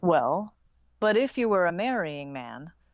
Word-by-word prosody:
"Well; 200 +4 +1 0.4
but 215 0 +3
if 265 +4 +1
you 240 -2 +1
were 190 -4 +3
a 170 0 0
marrying 160 - -3
man." 130 +4 -13
180 Hz, 165 wpm, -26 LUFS, 145-215 Hz, 0.4 s, but